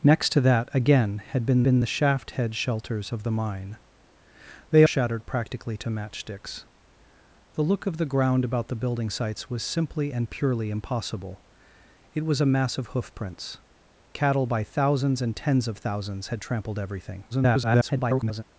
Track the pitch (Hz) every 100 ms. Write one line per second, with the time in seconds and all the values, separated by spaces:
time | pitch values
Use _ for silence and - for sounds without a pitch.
0 | 143 156 - 147 127 117 120 139 120 139
1 | 107 104 - 131 117 123 123 127 120 -
2 | 143 139 - - 117 110 - 113 - 110
3 | - 113 110 110 110 95 95 110 _ _
4 | _ _ _ - - - - 156 156 147
5 | 120 113 - 127 113 120 - 110 117 110
6 | 104 - - 98 - - - _ _ _
7 | - _ _ _ _ - 151 196 190 160
8 | 156 135 131 127 123 123 113 117 127 117
9 | 110 - 113 107 - 120 - - 160 151
10 | 143 123 117 - 139 120 110 107 - 120
11 | - 101 92 95 _ _ - - - _
12 | _ 156 156 135 143 131 131 - 123 127
13 | - - 98 85 - - _ _ _ _
14 | _ - 143 139 123 117 107 - 139 143
15 | 139 127 120 107 - 131 117 101 110 104
16 | 98 98 - 110 - 113 110 107 95 95
17 | - 92 - 127 123 120 120 117 - 127
18 | 123 127 113 107 -